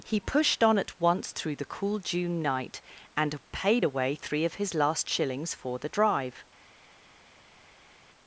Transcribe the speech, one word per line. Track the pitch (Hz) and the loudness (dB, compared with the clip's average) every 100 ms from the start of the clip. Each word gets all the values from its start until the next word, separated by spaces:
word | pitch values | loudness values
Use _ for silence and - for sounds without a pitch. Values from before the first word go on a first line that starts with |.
He | - 214 | -2 -2
pushed | - 294 302 - | 2 2 2 4
on | 226 214 | 4 4
at | - - | 0 2
once | 170 175 - | 2 2 -4
through | - 160 143 | -6 -6 -6
the | 139 | -8
cool | - 202 208 | -4 -2 -2
June | 180 175 175 170 | -2 -2 0 0
night, | 151 131 - - - - - | 0 -2 -4 -12 -16 -20 -8
and | - 147 147 _ | -2 -2 -2 _
paid | - 196 240 | -2 2 4
away | 170 135 131 | 2 2 -2
three | 147 - 151 | -2 -2 0
of | 165 | 0
his | - 202 | -2 -2
last | 160 147 160 - | 2 2 0 -4
shillings | - 143 127 165 | -2 -2 -2 -6
for | - 127 123 | -6 -6 -4
the | 147 | -4
drive. | - 214 160 131 - - - - - - - - - - - - - - - - - - - | 2 2 2 -2 -10 -20 -20 -20 -20 -20 -20 -20 -20 -20 -20 -20 -20 -20 -20 -20 -20 -20 -20